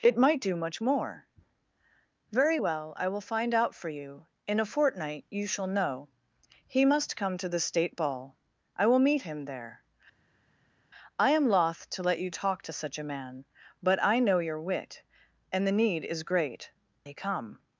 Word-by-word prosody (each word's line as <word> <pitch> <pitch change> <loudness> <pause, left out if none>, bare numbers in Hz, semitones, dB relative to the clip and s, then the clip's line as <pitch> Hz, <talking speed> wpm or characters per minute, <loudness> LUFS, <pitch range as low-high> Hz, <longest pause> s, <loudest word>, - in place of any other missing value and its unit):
"It 235 -1 +7
might 270 +3 +5
do 190 -3 0
much 165 +3 -4
more." 270 +5 -1 1.0
"Very 295 +8 +4
well, 155 - -2
I 185 - -1
will 205 +1 -6
find 230 +1 -1
out 230 0 +3
for 170 - -7
you; 145 0 -11 0.2
in 210 +1 +2
a - - 0
fortnight 195 - -1
you 205 0 -4
shall 195 -1 -2
know. 165 -8 -1 0.6
He 265 +1 +3
must 290 +1 +3
come 190 -3 -2
to 180 0 -4
the 175 0 -1
State 170 +1 0
Ball; 135 -4 -3 0.4
I 205 - +4
will 255 +2 +6
meet 285 0 +4
him 150 -3 -7
there." 125 -5 -11 1.4
"I 295 +3 +6
am 280 -6 +3
loth 165 -4 +2
to 185 - -4
let 180 -2 +2
you 180 0 -4
talk 190 +1 -2
to 160 - -8
such 150 -1 -5
a 150 -1 -7
man, 130 -1 -9 0.4
but 190 0 +4
I 220 +4 +5
know 200 -8 +4
your 160 -2 -3
wit, 185 +4 -5 0.5
and 190 +1 +1
the 200 +2 +2
need 200 -8 +2
is 160 -1 -4
great. 165 -7 -2 0.3
He 145 - -14
come?" 190 - -5
185 Hz, 180 wpm, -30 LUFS, 155-225 Hz, 1.4 s, It